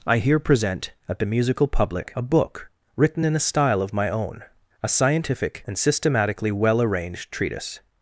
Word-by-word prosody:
I 115 - +4
here 140 +7 +3
present 110 - +1 0.2
at - - -5
the 110 - 0
musical 120 +6 +1
public 100 -8 -3
a 125 - -3
book 160 +6 0 0.3
written 155 +4 +2
in 155 -1 +2
a 155 - +1
style 140 -9 +3
of 95 - -5
my 105 0 0
own, 110 -2 -5 0.4
a - - -3
scientific 135 0 +1
and 100 - -8
systematically 110 -5 +1
well 110 +3 +2
arranged 90 -6 -3
treatise. - - -5
115 Hz, 170 wpm, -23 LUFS, 105-145 Hz, 0.4 s, I